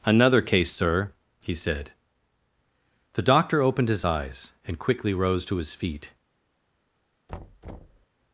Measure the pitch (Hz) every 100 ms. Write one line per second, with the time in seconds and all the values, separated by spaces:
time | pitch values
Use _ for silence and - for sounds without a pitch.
0 | - 110 127 127 - 98 85 - 87 85
1 | 101 _ _ _ - 82 85 73 71 _
2 | _ _ _ _ _ _ _ _ _ _
3 | _ - 107 143 165 156 131 131 117 104
4 | 87 78 69 67 - _ - 82 - 120
5 | 107 92 92 92 90 92 78 - 92 73
6 | - _ _ _ _ _ _ _ _ _
7 | _ _ _ - - _ - - - _
8 | _ _ _